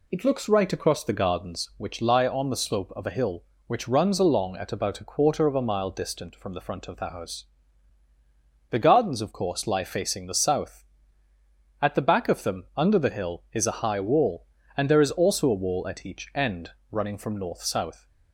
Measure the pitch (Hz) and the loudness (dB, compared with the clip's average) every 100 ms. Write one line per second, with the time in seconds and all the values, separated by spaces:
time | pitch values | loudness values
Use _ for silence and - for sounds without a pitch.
0 | _ 180 262 269 - 208 190 165 160 143 | _ -2 0 0 2 4 4 2 2 2
1 | - 101 92 87 92 82 - - 104 - | 0 0 2 0 -4 -10 -10 -8 -10 -2
2 | 117 127 127 135 139 120 - 104 92 - | 2 4 2 -2 -4 -4 -2 -2 -4 -8
3 | 98 92 113 85 _ _ _ 120 - 135 | -6 -2 -2 -2 _ _ _ -8 0 2
4 | 190 190 185 120 92 92 98 113 104 98 | 2 4 4 4 0 -8 -8 -2 -2 -4
5 | - - 151 151 151 135 120 101 95 - | -10 2 2 4 0 2 0 -2 -2 -4
6 | 90 - 87 - 101 87 - 92 - 90 | -8 -8 -14 -12 -10 -10 -8 -10 -10 -10
7 | 87 87 85 - - _ _ _ _ _ | -8 -8 -12 -14 -16 _ _ _ _ _
8 | _ _ _ _ _ _ _ 123 151 226 | _ _ _ _ _ _ _ 2 6 6
9 | 214 117 107 - 92 87 - 95 90 101 | 4 -4 -6 -4 -4 -4 -2 -2 -2 -6
10 | 90 101 90 92 - 131 87 - _ _ | -6 -6 -4 -2 0 0 -2 -14 _ _
11 | _ _ _ _ _ _ _ _ 147 165 | _ _ _ _ _ _ _ _ 0 2
12 | 143 208 240 - 110 92 - - 170 214 | 4 2 2 0 -2 -4 -8 0 2 4
13 | 123 107 90 85 _ 113 110 - 113 104 | 2 -2 -6 -6 _ -2 -2 -2 -2 -2
14 | 98 151 127 101 _ _ _ - 139 151 | 2 2 2 -2 _ _ _ -2 4 6
15 | 143 - 175 - 143 98 92 92 92 95 | 4 4 2 4 2 2 0 -2 -4 -8
16 | 98 87 - 143 135 90 80 _ _ 107 | -12 -12 -8 -2 -2 -4 -12 _ _ -4
17 | 101 101 113 104 90 82 - 123 85 - | -4 -4 -6 -6 -6 -6 -4 -4 -4 -10
18 | _ _ _ | _ _ _